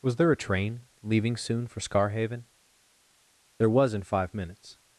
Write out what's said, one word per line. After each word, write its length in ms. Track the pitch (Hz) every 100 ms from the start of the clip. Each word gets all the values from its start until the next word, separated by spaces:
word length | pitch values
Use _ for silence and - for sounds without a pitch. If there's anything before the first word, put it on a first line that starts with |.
Was 120 | 131
there 160 | 120 170
a 60 | 135
train 500 | - 95 104 120 - _
leaving 340 | 107 110 110 117
soon 320 | - 117 120
for 140 | -
Scarhaven? 640 | - 101 101 110 110 120 120 _ _ _ _ _ _ _ _ _ _ _
There 100 | 113
was 240 | 120 135
in 100 | 104
five 320 | 92 98 92
minutes. 460 | 104 85 92 - - _